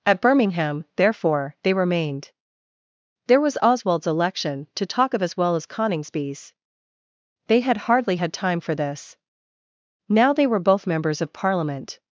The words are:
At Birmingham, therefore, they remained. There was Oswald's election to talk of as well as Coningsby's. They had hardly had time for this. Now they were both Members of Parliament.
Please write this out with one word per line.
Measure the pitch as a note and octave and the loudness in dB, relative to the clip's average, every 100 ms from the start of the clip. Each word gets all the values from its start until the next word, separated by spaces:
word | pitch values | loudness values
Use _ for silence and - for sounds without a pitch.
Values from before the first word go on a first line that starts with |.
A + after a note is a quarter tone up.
At | - F#3+ | 2 2
Birmingham, | B3 C#4 G#3 F3 D3+ D3 - | 4 4 2 0 -2 -4 -8
therefore, | - G3 A3 E3+ D3 C#3 _ | 0 0 2 0 0 -2 _
they | F#3 | -2
remained. | F#3+ F3+ F3 D#3 C#3 - _ _ _ _ _ _ _ _ _ - | 0 0 0 -2 -6 -12 _ _ _ _ _ _ _ _ _ 2
There | C4 | 2
was | D4 - | 2 2
Oswald's | A3+ B3 F#3+ E3+ F3 | 2 2 0 -2 0
election | D#3+ F3 - D#3 C#3 D3 | 0 -2 -2 -6 -6 -10
to | - | -8
talk | F#3+ - C4 | -6 -2 0
of | A#3 | 0
as | F3+ - | -4 0
well | F3 E3+ | 0 0
as | - | -4
Coningsby's. | - A3 E3 D3 D#3 C#3 C#3 - _ _ _ _ _ _ _ _ _ - | -4 -2 -2 -4 -6 -6 -8 -16 _ _ _ _ _ _ _ _ _ 0
They | A#3 | 2
had | B3+ G#3+ | 2 -2
hardly | - B3 A#3 | 2 0 2
had | F3+ F3 | -2 -2
time | - F#3+ E3+ | -2 -2 -2
for | - | -4
this. | D#3+ C#3+ C#3+ - - _ _ _ _ _ _ _ _ _ | -4 -4 -6 -16 -20 _ _ _ _ _ _ _ _ _
Now | G#3+ C4 | 2 4
they | D4 C#4 | 4 2
were | A3 | 2
both | F3+ G3 - | 2 2 0
Members | D#3+ D#3 D3+ | -2 -2 -2
of | D#3 | -6
Parliament. | - F#3+ F#3 D3+ C#3 - - _ | -4 -2 -2 -2 -6 -12 -20 _